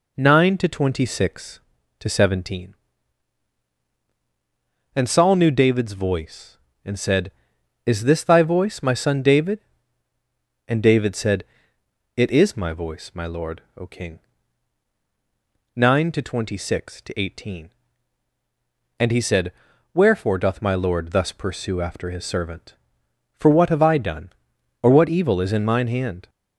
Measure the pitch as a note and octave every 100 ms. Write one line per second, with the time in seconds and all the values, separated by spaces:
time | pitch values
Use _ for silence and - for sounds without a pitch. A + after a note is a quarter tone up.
0 | _ - C3+ D#3 F3+ G3 E3+ - C#3 C3
1 | B2+ - F#2 - - - _ _ _ _
2 | A2 - G2 F#2+ F2+ F#2 F#2 _ _ _
3 | _ _ _ _ _ _ _ _ _ _
4 | _ _ _ _ _ _ _ _ _ C#3+
5 | B2+ - F3 F#3+ E3 C3 C3 B2+ A2+ G2
6 | F#2+ F2 D#2 - - _ _ _ - G2+
7 | - F#2+ F#2 _ _ _ _ _ - G#2+
8 | A#2 D#3+ - E3+ D#3+ F3 G3+ - C3+ B2+
9 | D3+ C#3+ C3+ C#3+ E3+ G#3+ _ _ _ _
10 | _ _ _ _ _ _ - A2+ A2 A2
11 | G#2 - G#2+ G2 - _ _ _ _ _
12 | _ - A#2+ C3+ G3 A2+ E2+ E2 E2 D#2
13 | - F2 E2+ E2+ D#2+ D#2+ _ - F2+ -
14 | E2+ D#2+ _ _ _ _ _ _ _ _
15 | _ _ _ _ _ _ _ - B2 C#3
16 | E3 D3+ - B2 G#2+ G2+ - F2 - -
17 | - - G2 - G#2+ F2+ D#2+ _ _ _
18 | _ _ _ _ _ _ _ _ _ _
19 | A#2 A#2 A2+ G2 F2+ _ _ _ _ E3
20 | G#3 A3 A2+ F#2+ G2 - G2+ F#2 F#2 F2
21 | E2 G2 F2+ - G2 - - F2+ F2 -
22 | F2+ F2+ - F#2 E2+ E2 - _ _ _
23 | _ _ _ _ D3+ D3+ E3+ D#3 D#3 D#3+
24 | F#2+ D#2 D#2 _ _ _ _ _ A#2+ C#3
25 | E3 E3+ D#3+ F2+ F#2 G#2+ G#2+ A#2 A#2+ B2
26 | B2+ F2 - _ _